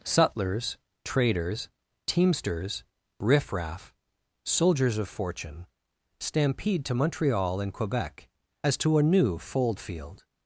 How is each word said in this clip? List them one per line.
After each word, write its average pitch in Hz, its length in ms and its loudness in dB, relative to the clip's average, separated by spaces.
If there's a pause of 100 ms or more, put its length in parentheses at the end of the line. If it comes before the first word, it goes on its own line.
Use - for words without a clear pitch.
Sutlers, 110 720 0 (280)
traders, 104 640 0 (380)
teamsters, 101 760 0 (360)
riffraff, 95 760 0 (500)
soldiers 131 540 2
of 104 100 -2
fortune, 85 600 -8 (520)
stampede 151 640 0
to 123 100 -2
Montreal 117 680 0
and 101 100 -2
Quebec 107 560 -4 (360)
as 143 140 0
to 156 200 2
a 151 60 6
new 151 360 4
fold 120 400 -2
field. 80 460 -10 (200)